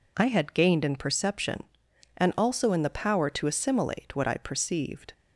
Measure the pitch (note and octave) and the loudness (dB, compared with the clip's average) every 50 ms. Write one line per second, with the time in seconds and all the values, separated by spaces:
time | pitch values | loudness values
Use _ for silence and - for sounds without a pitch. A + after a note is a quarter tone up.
0 | _ _ _ - G#3 C4 A#3 F#3 D3 - _ - E3+ F3+ F3 D#3 C#3+ C#3+ C#3 C3+ | _ _ _ 2 2 4 4 0 0 0 _ 4 4 6 6 4 2 -2 -2 -2
1 | - - - - - G3 G3+ - - - - - - _ _ _ _ _ _ _ | -4 -4 -2 0 -2 -2 -4 -2 -6 -6 -6 -6 -10 _ _ _ _ _ _ _
2 | - _ _ - F3+ F#3 - - G#3 B3 B3+ - - A3+ F#3 E3 D3+ C#3+ - - | -20 _ _ 0 2 2 2 2 0 0 0 0 0 2 2 2 0 -2 -4 -2
3 | - G#3 G#3+ F#3 D3+ D3 - - - D3 D3+ - - C#4 C4+ A#3 D#3 - - - | -2 0 0 2 0 -2 -2 -2 -2 -2 -2 -2 -2 0 0 2 0 -2 -4 -8
4 | - _ - C#3 C3 A#2 A#2+ - _ - C#3 - - - F3+ E3 C#3+ - - - | -10 _ -4 -2 -2 -2 -2 -4 _ -6 -6 -4 -4 -2 -2 -2 -2 -4 -8 -12
5 | - - - _ _ _ _ | -14 -20 -20 _ _ _ _